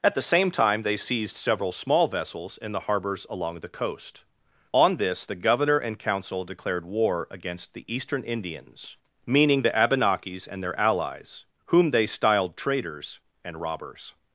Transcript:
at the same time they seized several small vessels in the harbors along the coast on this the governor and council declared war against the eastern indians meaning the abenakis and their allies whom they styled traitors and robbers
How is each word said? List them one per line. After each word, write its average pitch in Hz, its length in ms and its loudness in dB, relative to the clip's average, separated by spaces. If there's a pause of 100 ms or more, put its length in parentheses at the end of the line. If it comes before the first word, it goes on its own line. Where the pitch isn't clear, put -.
at - 120 4
the 135 60 0
same 180 280 4
time 110 320 2
they 104 160 0
seized 110 380 -4
several 98 360 0
small 151 360 2
vessels 87 500 -6
in 110 140 -8
the 104 100 -4
harbors 98 480 -2
along 85 300 -4
the 87 100 -12
coast - 540 -8 (500)
on 160 240 6
this 95 280 -2
the 101 120 -8
governor 123 420 2
and 113 220 -4
council 98 460 -4
declared 90 400 -4
war 95 460 0
against 90 420 -10
the 90 200 -14
eastern 131 300 -4
indians 92 720 -8 (300)
meaning 139 380 6
the 117 140 2
abenakis 107 720 2
and 95 160 -8
their 90 160 -4
allies 87 680 -2 (220)
whom 170 240 6
they 117 140 4
styled 104 520 2
traitors 90 640 -4 (220)
and 82 200 -8
robbers 78 540 -8 (180)